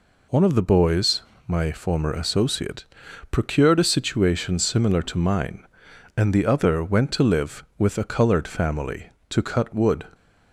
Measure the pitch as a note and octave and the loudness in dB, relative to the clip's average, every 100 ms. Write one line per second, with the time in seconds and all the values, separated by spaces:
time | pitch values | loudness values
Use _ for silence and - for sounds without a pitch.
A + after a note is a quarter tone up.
0 | _ _ _ C3+ F#3+ A#2 F2+ F#2 E2+ E2+ | _ _ _ 2 4 2 4 4 4 2
1 | - - - - - E2+ D#2+ D#2 - E2 | 0 -4 -8 -18 -4 -2 -2 -4 -4 -2
2 | D#2 D#2+ D#2+ F#2+ B2+ - - - - - | -2 -4 -2 -2 -2 -2 -8 -10 -18 -20
3 | - - - - - - D3 E3 F3 - | -20 -20 -4 -4 0 4 4 4 2 -2
4 | - A2+ F#2 F2 - F2+ - A2+ A#2 F2+ | -2 0 2 2 -2 -4 0 0 2 0
5 | D#2+ F2+ F2 G2 C#2 - _ _ - - | -2 -2 -2 -2 -4 -10 _ _ -20 -20
6 | - - G#2+ G2 F#2+ B2 F#2 D#2+ E2 G#2 | -8 0 2 2 2 2 2 0 0 0
7 | C#3 - C3 D#2+ D2 - - _ G2+ - | 0 0 2 2 -2 -10 -20 _ -2 -2
8 | G#2 - A#2 F2+ - - D#2+ D2+ C2 - | -6 0 2 2 -2 -4 -2 -2 -6 -10
9 | - _ _ - - - A2+ A2 A2 E2+ | -14 _ _ -4 -2 -4 -4 0 0 0
10 | - _ _ _ _ | -6 _ _ _ _